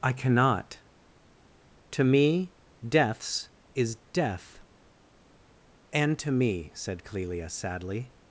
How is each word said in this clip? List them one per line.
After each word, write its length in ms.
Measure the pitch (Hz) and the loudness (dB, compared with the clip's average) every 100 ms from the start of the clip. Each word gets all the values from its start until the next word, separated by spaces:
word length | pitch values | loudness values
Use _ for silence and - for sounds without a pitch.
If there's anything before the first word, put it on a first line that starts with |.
I 100 | 131 | -2
cannot. 640 | 127 131 120 131 101 - - _ _ _ _ _ _ _ _ _ - _ | 0 2 4 4 2 -4 -18 _ _ _ _ _ _ _ _ _ -20 _
To 120 | - | 0
me 500 | 131 139 147 170 180 _ _ _ 117 | 4 6 6 2 -4 _ _ _ 0
deaths 640 | 156 117 110 - - - _ _ | 2 2 0 -6 -8 -10 _ _
is 220 | 135 117 113 _ | -4 -2 -4 _
death.'' 460 | 180 135 90 - - - _ _ _ _ _ _ _ _ _ _ _ _ | -4 -2 -4 -12 -20 -20 _ _ _ _ _ _ _ _ _ _ _ _
And 240 | 151 147 151 | 0 0 0
to 120 | 151 | 0
me,' 400 | 127 123 92 76 | 2 2 0 -8
said 300 | - - 90 | -12 -8 -8
Clelia 460 | - 101 90 87 82 | -8 -8 -6 -6 -8
sadly. 640 | - 95 90 90 104 127 - _ | -8 -8 -8 -6 -8 -10 -18 _